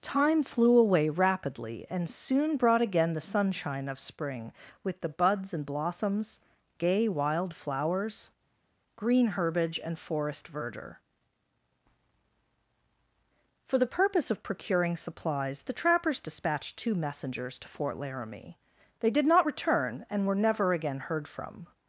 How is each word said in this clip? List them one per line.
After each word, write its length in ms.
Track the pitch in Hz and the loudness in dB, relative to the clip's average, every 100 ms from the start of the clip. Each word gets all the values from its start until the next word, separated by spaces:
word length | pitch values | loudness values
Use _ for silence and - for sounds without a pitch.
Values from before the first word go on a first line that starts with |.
Time 400 | - 269 294 320 | -2 2 4 4
flew 360 | 277 - 233 240 | 2 4 8 8
away 320 | 220 180 156 | 8 6 4
rapidly 760 | 160 185 190 139 135 117 113 - | 4 2 2 -4 -6 -8 -8 -4
and 200 | 180 175 | -4 -4
soon 480 | - - 269 302 294 | -6 0 0 2 2
brought 240 | 233 233 | 4 4
again 320 | 233 180 165 | 2 2 2
the 80 | 156 | 0
sunshine 680 | - 208 196 180 151 135 139 | -2 0 0 -2 -4 -6 -6
of 120 | 135 | -8
spring 520 | - - 147 127 113 - - - | -10 -8 -6 -6 -10 -14 -20 -8
with 180 | 196 - | -8 -4
the 80 | 160 | -8
buds 440 | - 180 202 190 | 2 2 2 -2
and 100 | 160 | -6
blossoms, 760 | 147 143 160 - 208 202 214 - _ _ _ _ | -4 -2 -4 -2 -2 -2 -4 -12 _ _ _ _
gay 280 | 175 196 226 | 0 2 2
wild 480 | 156 143 160 185 | 0 0 0 -2
flowers, 760 | 165 151 135 156 185 214 - - _ _ _ _ _ _ - | -6 -6 -2 0 -2 -4 -8 -14 _ _ _ _ _ _ -4
green 320 | 214 254 240 | 2 4 4
herbage 500 | 175 165 170 165 165 | 2 0 2 0 -2
and 160 | 165 165 | -6 -8
forest 500 | - 156 147 143 - | -4 -2 -2 -6 -10
verdure. 480 | 151 120 - - - _ _ _ _ _ _ _ _ _ _ _ _ _ _ _ _ _ _ _ _ _ _ _ _ _ _ | -8 -8 -8 -12 -16 _ _ _ _ _ _ _ _ _ _ _ _ _ _ _ _ _ _ _ _ _ _ _ _ _ _
For 140 | - 262 | -2 2
the 80 | 247 | 2
purpose 440 | - 392 370 - | 4 4 4 0
of 120 | 202 | -4
procuring 540 | - 180 - 180 175 170 | -4 -8 0 2 2 -2
supplies, 680 | - - 170 143 135 139 | -6 -6 -4 -2 -4 -6
the 100 | - | -8
trappers 460 | - 339 339 339 262 | -2 2 2 2 -2
dispatched 580 | - - 165 151 - - | -6 -4 -2 -2 -6 -6
two 180 | 233 | -2
messengers 640 | 190 151 - 135 127 127 - | -2 -2 -4 -8 -6 -8 -10
to 100 | - | -16
Fort 280 | - 143 87 | -6 -4 -4
Laramie. 640 | 139 131 110 101 - - _ _ _ _ | -8 -8 -10 -12 -14 -20 _ _ _ _
They 120 | 233 | 2
did 160 | 240 285 | 4 6
not 220 | 339 302 | 6 4
return 600 | - - 160 123 120 - | 0 0 2 0 -4 -6
and 160 | 208 196 | -2 0
were 100 | 196 | 2
never 360 | 220 214 190 | 2 2 2
again 280 | 175 151 135 | 2 -2 -4
heard 280 | - 156 147 | -4 -6 -6
from. 420 | - - - 170 _ | -10 -10 -12 -18 _